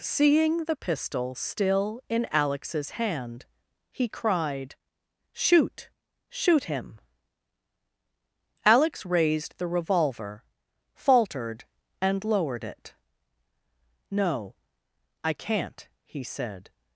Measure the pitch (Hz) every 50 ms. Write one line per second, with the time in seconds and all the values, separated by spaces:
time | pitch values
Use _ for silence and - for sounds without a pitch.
0 | - - - - 294 294 285 311 320 311 320 339 320 330 311 _ - - 156 -
1 | - - - 127 123 127 131 - - - - - 196 190 190 196 202 208 220 247
2 | _ _ 226 226 240 - - 151 147 143 139 139 - - - 151 143 - - -
3 | 233 214 170 135 123 120 117 123 - _ _ _ _ _ _ _ _ _ _ -
4 | 254 220 - - - 220 190 175 160 147 139 139 135 135 - _ _ _ _ _
5 | _ _ _ _ _ _ _ - - - 349 339 226 - _ - - - _ _
6 | _ _ _ _ _ _ - - - - 330 285 - - 151 127 - 117 110 -
7 | _ _ _ _ _ _ _ _ _ _ _ _ _ _ _ _ _ _ _ _
8 | _ _ _ _ _ _ _ _ _ _ _ _ _ 208 226 254 302 320 - -
9 | - 180 175 170 165 156 156 156 156 - - _ 180 170 170 175 165 - 196 175
10 | 160 143 123 - 107 101 107 107 _ _ _ _ _ _ _ _ _ _ _ _
11 | - - 262 247 226 - - 143 117 113 113 117 - _ _ _ _ _ _ _
12 | 190 190 196 196 202 220 220 196 170 143 123 117 117 104 - _ _ - _ _
13 | _ _ _ _ _ _ _ _ _ _ _ _ _ _ _ _ _ _ _ _
14 | _ _ 196 202 202 180 147 120 104 95 - _ _ _ _ _ _ _ _ _
15 | _ _ _ _ - 160 156 - - - 220 196 127 82 - - - _ _ _
16 | _ _ - 143 123 - - - 127 110 101 92 98 - _ _ _ _ _